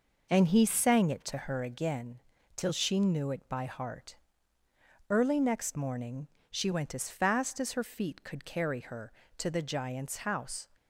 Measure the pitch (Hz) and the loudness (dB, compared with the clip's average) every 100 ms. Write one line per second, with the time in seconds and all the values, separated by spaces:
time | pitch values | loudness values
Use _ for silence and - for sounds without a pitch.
0 | _ _ _ 185 180 214 220 - 247 240 | _ _ _ 6 8 8 6 4 4 6
1 | 175 123 - 135 - 131 123 123 160 131 | 4 0 -4 -8 -4 -4 -4 -4 -4 -2
2 | 120 120 _ _ _ - 180 160 - 190 | -6 -14 _ _ _ -4 -2 0 0 2
3 | 196 160 139 131 _ 131 127 - 127 120 | 4 2 0 -4 _ -6 -6 -6 -8 -8
4 | - - _ _ _ _ _ _ _ _ | -16 -20 _ _ _ _ _ _ _ _
5 | _ 208 254 294 254 220 - 147 139 123 | _ 2 4 4 2 2 -2 -4 -2 -4
6 | 120 131 147 _ _ - 190 175 147 - | -6 -8 -10 _ _ -4 -2 -2 -4 -6
7 | - - 190 233 262 - 254 - 226 - | -8 0 2 2 -2 -4 -4 -4 -6 -4
8 | 190 - - 143 - 175 165 127 - 117 | -4 -4 -12 -12 -8 -2 -2 -2 -6 -12
9 | 107 - _ - 175 170 147 147 127 127 | -12 -18 _ -6 -4 -2 -2 -4 -4 -6
10 | 143 - 208 180 120 - - _ | -6 -6 -4 -4 -6 -12 -12 _